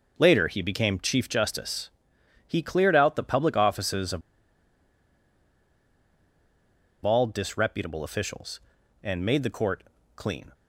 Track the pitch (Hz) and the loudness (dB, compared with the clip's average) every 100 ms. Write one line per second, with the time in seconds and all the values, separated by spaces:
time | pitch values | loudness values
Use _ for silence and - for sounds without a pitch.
0 | _ _ 160 135 80 104 92 101 110 95 | _ _ 4 6 2 -2 -6 0 0 0
1 | - 131 - 117 107 - - - - _ | 0 -2 0 -2 -2 -4 -8 -10 -10 _
2 | _ _ _ _ _ 165 - 180 190 156 | _ _ _ _ _ -4 -2 2 6 6
3 | 147 - - 131 156 107 104 101 98 98 | 4 2 -2 0 2 2 2 0 -4 -4
4 | 92 90 - _ _ _ _ _ _ _ | -4 -6 -10 _ _ _ _ _ _ _
5 | _ _ _ _ _ _ _ _ _ _ | _ _ _ _ _ _ _ _ _ _
6 | _ _ _ _ _ _ _ _ _ _ | _ _ _ _ _ _ _ _ _ _
7 | 101 117 123 104 95 - 110 107 87 80 | 2 2 2 -2 -6 -2 -2 -2 -6 -8
8 | 73 - 98 - - - _ _ _ _ | -6 -4 -4 -8 -14 -18 _ _ _ _
9 | 104 90 95 147 123 - 104 95 _ _ | -6 -4 0 0 -2 -2 -4 -4 _ _
10 | _ - 113 71 - _ | _ -8 -6 -6 -10 _